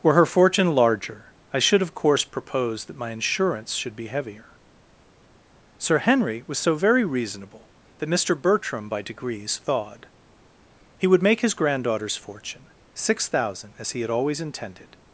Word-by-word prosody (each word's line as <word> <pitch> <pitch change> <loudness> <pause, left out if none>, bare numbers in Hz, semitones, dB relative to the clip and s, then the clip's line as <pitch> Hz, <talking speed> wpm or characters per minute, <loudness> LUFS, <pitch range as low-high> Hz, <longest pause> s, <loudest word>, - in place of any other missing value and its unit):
Were 155 -3 +6
her 170 +1 +8
fortune 185 +1 +4
larger, 115 -6 +1 0.3
I - - +1
should 200 -2 +5
of 175 -2 -8
course 145 -5 +3
propose 115 -6 -5
that - - -16
my 120 -1 -7
insurance 115 - -1
should 125 -4 -4
be 115 0 -10
heavier." 115 -4 -8 1.3
Sir - - +2
Henry 225 - +2
was 145 - -5
so 165 - +2
very 225 +10 +4
reasonable 105 - -6 0.3
that 155 - -5
Mister 175 +1 +2
Bertram 155 - -1
by 105 -1 -5
degrees 110 -1 -5
thawed. - - -5 0.9
He - - +1
would 185 -1 +6
make 215 +3 +4
his 235 -3 +3
granddaughter's 125 - -1
fortune, - - -13 0.3
six - - 0
thousand - - -3
as - - -4
he 125 - -6
had 115 -1 -4
always 140 +7 -1
intended. 145 - -11
135 Hz, 160 wpm, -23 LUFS, 115-180 Hz, 1.3 s, her